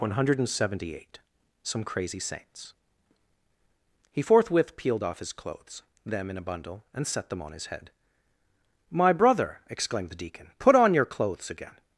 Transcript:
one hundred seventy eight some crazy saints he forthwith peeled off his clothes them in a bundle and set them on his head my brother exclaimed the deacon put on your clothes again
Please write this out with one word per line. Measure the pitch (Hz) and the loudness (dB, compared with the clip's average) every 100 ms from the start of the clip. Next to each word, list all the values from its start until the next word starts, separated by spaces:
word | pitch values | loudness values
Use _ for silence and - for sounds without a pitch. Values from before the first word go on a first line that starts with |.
one | 110 98 | -2 0
hundred | 139 135 120 | 0 2 0
seventy | - 104 98 85 | -2 -2 -2 -8
eight | 76 - - _ _ _ _ | -10 -16 -20 _ _ _ _
some | - 113 | -8 -6
crazy | 110 - 90 95 | -6 -6 -6 -8
saints | - - _ - - _ _ _ _ _ _ _ _ _ _ _ _ _ _ | -10 -12 _ -20 -20 _ _ _ _ _ _ _ _ _ _ _ _ _ _
he | - | -6
forthwith | - 226 220 170 160 - | 6 6 6 2 2 -2
peeled | 135 110 | -2 0
off | 95 87 | -2 -6
his | - | -12
clothes | - - 78 - - _ _ - | -10 -10 -12 -14 -20 _ _ -8
them | 104 95 | -6 -6
in | 92 | -8
a | 90 | -8
bundle | 87 82 98 _ | -8 -10 -16 _
and | 123 | -8
set | 147 - - | -6 -6 -6
them | 92 | -10
on | 76 | -10
his | 78 - | -12 -12
head | - - _ _ _ _ _ _ _ _ _ _ | -12 -14 _ _ _ _ _ _ _ _ _ _
my | 165 180 | 2 4
brother | 175 240 214 87 - _ | 6 6 4 0 -6 _
exclaimed | 113 - 113 87 | -8 -4 -4 -4
the | 85 | -10
deacon | 85 - - _ | -12 -12 -20 _
put | 254 262 | 6 8
on | 226 | 6
your | 165 | 4
clothes | 123 - 104 87 - | 2 -2 -2 -2 -10
again | - - - _ | -12 -14 -18 _